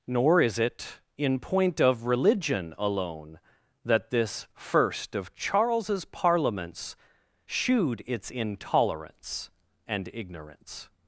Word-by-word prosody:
Nor 135 +8 +5
is 115 -1 +2
it 115 +1 -3 0.2
in 135 -2 +1
point 185 +3 +1
of 125 -2 +4
religion 125 - +2
alone 85 -7 -4 0.5
that 115 -1 +2
this 115 -4 -1
first - - 0
of - - -5
Charles's 210 -3 +1
parliaments 125 - 0 0.5
shewed 160 - +1
its 115 -6 -5
intolerance 110 -6 -2 0.4
and 95 -3 -3
ignorance. 85 -9 -12
120 Hz, 105 wpm, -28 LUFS, 100-165 Hz, 0.5 s, Nor